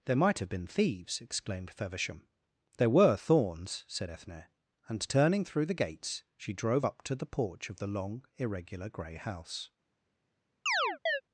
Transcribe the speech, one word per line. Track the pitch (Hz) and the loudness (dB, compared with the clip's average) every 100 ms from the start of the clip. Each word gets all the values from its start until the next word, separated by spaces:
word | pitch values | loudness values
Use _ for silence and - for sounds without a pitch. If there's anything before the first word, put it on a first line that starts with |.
"There | - | 2
might | 127 190 196 | 4 4 2
have | 92 | -2
been | 95 87 | -4 -2
thieves," | - 202 95 87 - | 0 0 0 -8 -10
exclaimed | 120 - - 92 90 | -6 -8 -4 -6 -6
Feversham. | - 98 90 - 85 _ _ _ _ _ - | -8 -6 -4 -6 -6 _ _ _ _ _ 2
"There | 120 | 6
were | 139 190 | 8 6
thorns," | 101 - 160 101 82 90 - - | 4 4 4 4 -4 -8 -10 -8
said | - 90 | -8 -8
Ethne, | 80 - 82 - _ _ _ - | -10 -12 -14 -16 _ _ _ -8
and | 110 - | -6 2
turning | 135 151 202 | 4 4 4
through | 180 147 | 0 -2
the | 156 170 | -2 0
gates | 92 80 - - _ _ | -2 -2 -8 -10 _ _
she | - | -8
drove | 98 113 131 | -2 0 2
up | 104 - | 0 -4
to | - | -8
the | 131 160 | -6 -4
porch | - 107 85 - | -2 -2 -4 -12
of | 95 | -6
the | 101 | -4
long, | 101 98 117 _ - | -4 -4 -8 _ -6
irregular | 123 95 85 92 101 | -4 -4 -8 -10 -8
grey | - 80 82 | -8 -10 -8
house. | 117 87 - - - _ _ _ _ _ _ _ _ _ 1077 719 523 - 640 571 _ | -8 -10 -10 -12 -14 _ _ _ _ _ _ _ _ _ -4 0 -2 -2 -2 -2 _